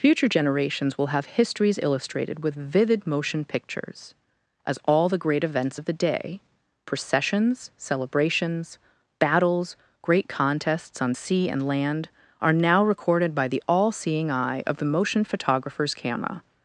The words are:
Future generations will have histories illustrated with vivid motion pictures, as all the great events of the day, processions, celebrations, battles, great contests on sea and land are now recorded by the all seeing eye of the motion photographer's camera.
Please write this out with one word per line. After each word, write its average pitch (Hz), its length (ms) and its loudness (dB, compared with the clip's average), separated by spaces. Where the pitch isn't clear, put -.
Future - 260 4
generations 143 680 0
will 139 160 0
have 139 240 -2
histories 208 400 2
illustrated 139 680 -2
with 151 120 -2
vivid 190 500 0
motion 147 400 -2
pictures, - 720 -8
as 139 200 -2
all 156 220 4
the 185 100 0
great 151 260 0
events 143 360 -2
of 151 100 -8
the 170 60 -2
day, 170 480 -2
processions, 208 920 -2
celebrations, 160 1000 -2
battles, 175 580 2
great 175 280 2
contests 151 760 -2
on 123 140 0
sea 185 340 0
and 135 180 -2
land 143 440 -2
are 156 100 4
now 170 320 4
recorded 175 500 0
by 131 140 0
the 131 180 -2
all 190 240 2
seeing 160 400 -2
eye 127 360 -2
of 147 100 -2
the 156 80 -6
motion 185 400 0
photographer's 143 680 -2
camera. - 480 -6